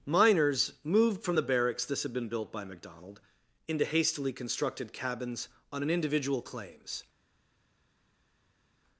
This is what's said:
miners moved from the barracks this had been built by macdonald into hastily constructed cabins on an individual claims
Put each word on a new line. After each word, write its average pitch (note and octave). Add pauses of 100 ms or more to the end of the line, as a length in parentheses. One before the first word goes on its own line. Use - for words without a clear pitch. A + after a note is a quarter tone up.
miners D#3+ (100)
moved G#3
from F3
the D#3
barracks B2
this -
had B2
been A#2+
built A2
by G#2
macdonald F#2+ (480)
into D3+
hastily D3
constructed B2
cabins B2 (240)
on C#3+
an D3+
individual C#3+
claims - (2000)